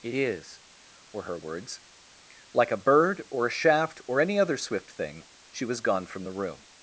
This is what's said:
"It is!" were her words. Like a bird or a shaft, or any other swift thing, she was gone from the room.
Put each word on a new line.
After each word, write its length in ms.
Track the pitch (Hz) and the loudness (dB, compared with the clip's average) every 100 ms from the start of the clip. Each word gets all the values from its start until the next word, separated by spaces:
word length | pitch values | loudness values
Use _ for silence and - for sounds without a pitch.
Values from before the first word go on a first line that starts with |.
"It 140 | 117 | -4
is!" 480 | 131 131 90 - - - - - - - | -2 -2 -2 -10 -20 -20 -20 -20 -20 -14
were 120 | 104 | -12
her 140 | 92 | -8
words. 460 | 85 80 85 113 - - - - - - - - | -8 -8 -10 -10 -16 -18 -20 -20 -20 -20 -20 -2
Like 180 | 123 120 | 0 2
a 60 | 107 | 2
bird 500 | 110 143 175 196 - | 6 6 6 0 -6
or 160 | 131 117 | -2 -2
a 40 | |
shaft, 520 | - 160 156 160 - - | 2 4 4 2 -6 -2
or 140 | 127 | 2
any 180 | 170 202 | 2 2
other 200 | 185 135 | 2 0
swift 320 | - 101 - | -2 -4 -6
thing, 360 | - 78 78 - - - | -8 -6 -8 -20 -20 -18
she 140 | - | -8
was 160 | 117 120 | -4 -2
gone 240 | 113 95 | 0 0
from 220 | 90 95 | -2 -10
the 80 | 92 | -8
room. 340 | 95 95 - - - | -4 -6 -6 -20 -20